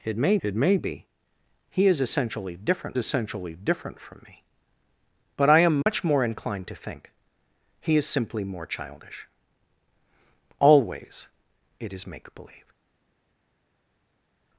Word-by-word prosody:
It 110 Hz, -1 st, -5 dB
may 175 Hz, -, +3 dB
it 105 Hz, -1 st, -4 dB
may 180 Hz, -, +3 dB
be -, -, -6 dB, 0.6 s
he 195 Hz, +1 st, +2 dB
is 180 Hz, -7 st, +4 dB
essentially 115 Hz, -, -2 dB
different 130 Hz, -, -3 dB
essentially 105 Hz, -9 st, -3 dB
different 95 Hz, -, -4 dB
from -, -, -19 dB
me, -, -, -23 dB, 0.9 s
but 140 Hz, 0 st, +2 dB
I 155 Hz, +1 st, +9 dB
am 165 Hz, -4 st, +4 dB
much 215 Hz, -3 st, 0 dB
more 145 Hz, -5 st, +2 dB
inclined 105 Hz, -4 st, -5 dB
to -, -, -10 dB
think -, -, -13 dB, 0.7 s
he 155 Hz, -1 st, +1 dB
is 150 Hz, 0 st, +3 dB
simply 110 Hz, -6 st, 0 dB
more 90 Hz, -4 st, -9 dB
childish. -, -, -10 dB, 1.3 s
Always 140 Hz, -3 st, +4 dB, 0.5 s
it 110 Hz, -4 st, -9 dB
is 95 Hz, 0 st, -8 dB
make 75 Hz, -8 st, -15 dB
believe. -, -, -20 dB
120 Hz, 130 wpm, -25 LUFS, 100-150 Hz, 1.3 s, I